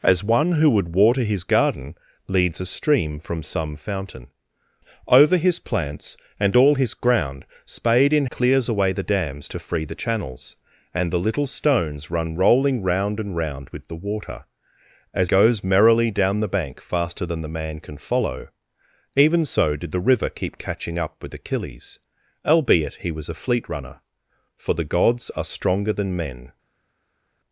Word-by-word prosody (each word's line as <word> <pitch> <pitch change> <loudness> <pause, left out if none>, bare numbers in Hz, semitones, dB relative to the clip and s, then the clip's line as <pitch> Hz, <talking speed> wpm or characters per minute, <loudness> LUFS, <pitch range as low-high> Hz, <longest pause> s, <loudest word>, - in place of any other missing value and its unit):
As 95 +1 +4
one 120 +11 +2
who 155 -1 +5
would 95 -9 0
water 115 +7 +5
his 105 -6 -1
garden 70 -3 +1 0.3
leads 90 -3 +1
a 90 - -3
stream 90 - 0
from 80 0 -6
some 75 0 -3
fountain 95 -4 -7 0.8
over 150 +8 +7
his 175 0 +2
plants, 75 - -4 0.2
and 100 -1 +1
all 135 +4 +6
his 130 -5 0
ground, 75 - 0 0.2
spade 125 +5 +2
in 150 -2 +3
clears 130 0 +1
away 100 -5 +1
the 95 +1 -3
dams 80 -9 -2
to - - -6
free 80 -2 -3
the - - -9
channels, 105 - -4 0.4
and 90 -1 -1
the 90 - +2
little 110 +10 0
stones 85 - 0
run 80 -1 -3
rolling 125 +7 +3
round 95 +3 -1
and 100 -5 -5
round 70 -4 -4
with - - -11
the 85 - -7
water 100 +5 -6 0.7
as 90 -1 0
goes 105 +3 +4
merrily 115 +5 +5
down 100 0 +1
the 105 -2 -1
bank 70 -9 -4
faster 85 0 -3
than 80 -1 -4
the 75 - -6
man 80 -1 -6
can 75 - -12
follow, 65 - -2 0.7
even 155 +4 +5
so 75 - +2
did 75 +1 -8
the 90 - -1
river 125 +3 +2
keep - - -7
catching 85 0 -6
up 80 -2 -5
with - - -10
Achilles - - -5 0.5
albeit 145 - +3
he 85 - -5
was 80 -2 -6
a - - -5
fleet 120 -2 -2
runner, 70 -5 -8 0.6
for - - -2
the 85 - -2
gods 115 +10 +1
are - - -4
stronger 100 +3 0
than 95 -3 -3
men. 60 -7 -7
95 Hz, 170 wpm, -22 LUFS, 80-120 Hz, 0.8 s, over